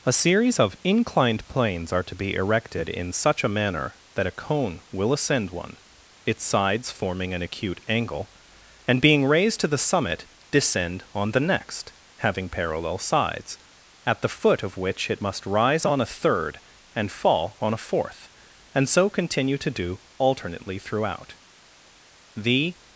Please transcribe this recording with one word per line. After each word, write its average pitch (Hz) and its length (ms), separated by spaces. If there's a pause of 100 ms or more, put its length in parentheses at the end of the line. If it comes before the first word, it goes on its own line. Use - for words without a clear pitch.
A 123 100
series 214 460
of 110 240
inclined 170 640
planes 92 460
are 90 80
to - 140
be 98 180
erected 98 560
in 90 240
such - 300
a 117 60
manner 98 480 (180)
that 98 100
a 90 60
cone 127 500 (100)
will 101 220
ascend 120 380
one - 260 (480)
(its - 180
sides 104 460
forming 92 460
an 87 80
acute 87 440
angle), 110 440 (560)
and 127 120
being 147 280
raised 175 320
to - 80
the 147 100
summit, 117 480 (240)
descend 92 540 (100)
on 104 200
the 127 60
next - 540 (220)
(having 95 340
parallel 82 480
sides), - 600 (440)
at 120 200
the - 60
foot - 340
of 104 120
which 92 360
it 101 100
must 98 260
rise 117 380
on 147 160
a 117 80
third 87 540 (340)
and 104 160
fall 98 480
on 107 140
a - 100
fourth, - 460 (440)
and 135 140
so 190 220
continue 139 480
to - 120
do 90 300 (200)
alternately 95 580
throughout. 104 600 (1000)
The 127 400 (220)